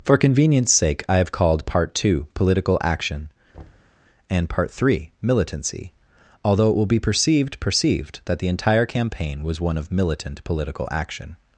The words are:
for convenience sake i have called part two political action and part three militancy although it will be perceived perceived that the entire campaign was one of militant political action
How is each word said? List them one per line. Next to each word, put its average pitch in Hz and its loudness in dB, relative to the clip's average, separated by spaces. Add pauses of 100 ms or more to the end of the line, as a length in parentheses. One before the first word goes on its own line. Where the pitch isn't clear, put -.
for 139 4
convenience 139 4
sake 78 0
i 92 4
have 90 2
called 82 2
part 85 0
two 78 0
political 92 2
action 73 -4 (1000)
and 87 0
part - -2
three 113 0 (100)
militancy 107 -2 (500)
although 107 4
it - 2
will 107 2
be 113 2
perceived 139 0
perceived 92 -2
that 87 -2
the 92 -4
entire 110 2
campaign 80 -6
was 80 -4
one 85 -2
of 78 -8
militant 80 -2
political 73 -4
action 80 -8 (200)